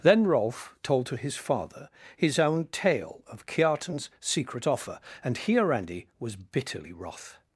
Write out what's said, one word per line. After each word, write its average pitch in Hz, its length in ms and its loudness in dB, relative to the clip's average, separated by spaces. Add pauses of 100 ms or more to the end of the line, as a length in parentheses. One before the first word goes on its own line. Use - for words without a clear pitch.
Then 214 240 6
Rolf 123 560 0
told 127 260 2
to 139 100 -6
his 139 200 -6
father - 520 -4 (280)
his 156 220 2
own 160 300 4
tale - 580 0
of - 200 -16
Kiartan's 156 640 0 (100)
secret - 460 -4
offer, - 340 -2 (240)
and 123 120 0
Hiarandi 123 720 0 (120)
was 113 180 -8
bitterly 92 560 -6
wroth. 85 460 -14 (160)